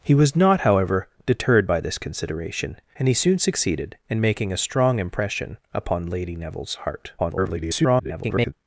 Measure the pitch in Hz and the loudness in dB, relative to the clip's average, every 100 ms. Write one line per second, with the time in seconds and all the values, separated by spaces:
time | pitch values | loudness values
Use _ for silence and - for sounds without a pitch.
0 | - 143 147 160 190 190 110 98 92 95 | 4 4 4 4 4 4 4 2 2 -2
1 | - _ - 123 - 117 90 85 73 - | -2 _ -2 -2 4 4 4 -2 -2 -8
2 | - - - 78 82 - 71 - _ - | -8 -8 -6 -6 -6 -8 -8 -10 _ -2
3 | 131 120 175 190 - - - 76 73 - | 0 2 2 2 0 0 -2 -2 -4 -12
4 | _ 110 110 104 101 92 - 139 127 120 | _ 0 0 0 -2 -4 -2 2 2 2
5 | 90 - 101 - - - _ 101 - 87 | -2 -4 -4 -4 -8 -12 _ -8 -2 -4
6 | 85 90 87 85 80 - 71 - - - | -2 -4 -6 -8 -8 -10 -10 -8 -8 -8
7 | - - 85 - 95 85 82 - 147 127 | -16 -4 -2 0 -2 -2 -4 0 2 2
8 | - - 120 - 120 - | 0 -6 -2 0 -2 -4